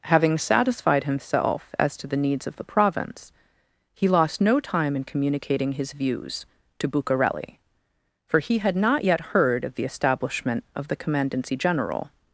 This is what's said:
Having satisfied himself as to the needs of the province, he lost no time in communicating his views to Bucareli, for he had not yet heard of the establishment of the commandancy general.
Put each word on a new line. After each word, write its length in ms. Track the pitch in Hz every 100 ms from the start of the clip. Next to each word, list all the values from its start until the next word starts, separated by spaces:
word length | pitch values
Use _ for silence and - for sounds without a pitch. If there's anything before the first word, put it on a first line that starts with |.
Having 340 | - 165 160 160
satisfied 640 | - 220 247 240 - 143
himself 680 | 143 139 - 139 - - - -
as 180 | 147 -
to 100 | 139
the 100 | 139
needs 300 | 143 139 -
of 80 |
the 80 | -
province, 720 | - - 208 - - - - _ _ _ _ _ _
he 140 | _ 190
lost 320 | 180 160 -
no 200 | 202 277
time 360 | - 175 147 139
in 80 |
communicating 680 | 135 143 143 143 - 135 135
his 180 | 135 135
views 540 | 143 135 120 - - - _ _ _
to 100 | 143
Bucareli, 720 | 147 - 131 127 - - - _ _ _ _ _ _ _
for 140 | 160
he 200 | - 226
had 160 | 202 180
not 280 | 214 285
yet 160 | 185 165
heard 440 | 160 202 135 123
of 120 | 127 -
the 80 |
establishment 800 | 123 - 139 131 123 - 127 117 _
of 140 | - 143
the 80 | 139
commandancy 640 | - 147 135 131 - 131
general. 520 | 180 165 104 58 - _ _